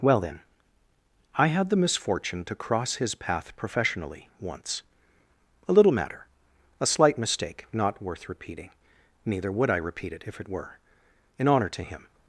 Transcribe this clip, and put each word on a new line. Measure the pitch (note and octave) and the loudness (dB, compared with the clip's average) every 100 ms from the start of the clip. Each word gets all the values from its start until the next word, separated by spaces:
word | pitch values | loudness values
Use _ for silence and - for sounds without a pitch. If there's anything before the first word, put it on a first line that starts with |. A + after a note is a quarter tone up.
Well, | C3 A#2+ | 6 4
then, | E2+ D2+ _ _ _ _ _ _ _ _ _ | 0 -10 _ _ _ _ _ _ _ _ _
I | - D#3 | 2 2
had | E3+ F#3+ | 2 2
the | |
misfortune | G3+ - - - F2+ - F2+ | 2 2 0 -2 -2 -2 -8
to | F2 | -8
cross | G#2 - A2+ B2 | -8 0 0 0
his | - A#2 | -4 -4
path | - - E2+ - | -4 -4 -4 -4
professionally, | - A2 - A2+ F#2+ D2+ D#2+ - _ | -10 -4 -2 -2 -4 -10 -12 -20 _
once; | F#2+ C#2+ - - _ _ _ _ _ _ _ _ - | -10 -8 -8 -10 _ _ _ _ _ _ _ _ 4
a | |
little | F#3 G3+ | 8 8
matter, | A#2+ C#2+ - - _ _ _ _ _ | 4 -4 -10 -18 _ _ _ _ _
a | C3 | -2
slight | - D3+ C#3+ | 6 4 4
mistake, | A2 - E2 - - | -4 -2 -6 -10 -8
not | A2 G2+ - | 0 0 -2
worth | F#2+ E2+ - | -10 -10 -10
repeating | F2 - D#2+ - _ _ _ _ _ A2+ | -12 -12 -14 -16 _ _ _ _ _ -4
neither | F#2+ F#2+ | -2 -2
would | G2 C3 | 0 2
I | F2+ | 0
repeat | E2 - F2+ | -2 -8 -10
it | D#2+ - | -10 -12
if | - | -14
it | G2+ | -8
were, | F#2 - - _ _ _ _ _ - | -8 -8 -18 _ _ _ _ _ 0
in | C#3 | 4
honor | C3+ F#2+ | 4 2
to | - | -4
him. | E2 D#2+ - _ | -10 -12 -16 _